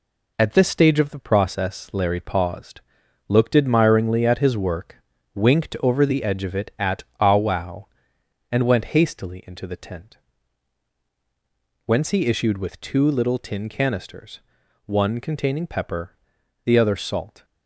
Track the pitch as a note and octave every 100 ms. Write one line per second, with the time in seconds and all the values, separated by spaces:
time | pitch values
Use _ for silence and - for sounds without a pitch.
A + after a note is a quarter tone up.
0 | _ _ _ - A2 - F#3 - D#3+ D3+
1 | C#3+ D3 - G#2 F#2 - F#2 - - G2
2 | F2 F2 - G2 F2 F2 - - _ _
3 | _ _ _ G#2 - D3+ C3+ A#2 A2 A2
4 | A2+ A2+ A#2 A#2+ C#3 A2+ F#2+ E2 - -
5 | _ _ _ G2+ A2+ D#3 D#3+ - C3 B2+
6 | C#3+ C3+ G#2 G2 F#2 F#2+ - - G2 F#2+
7 | - _ G#2 G#2 G#2+ F2+ F2 F2+ - _
8 | _ _ _ _ _ B2 B2 A#2+ - D3+
9 | E3 - F2+ F#2 - F2+ F2+ F2+ - F2+
10 | G2+ _ _ _ _ _ _ _ _ _
11 | _ _ _ _ _ _ _ _ - A#2
12 | D3+ G3 A#2+ A2+ A2+ G2 F#2 - - C3+
13 | D3 C3+ A#2+ C3 - G2+ A2 - C3+ G2
14 | - - - - _ _ _ _ - G2+
15 | G2+ A#2 - D3+ C3+ C#3+ E3+ - - F2
16 | F#2 _ _ _ _ _ - A#2+ G#2+ G2
17 | - F#2+ F#2+ - _ _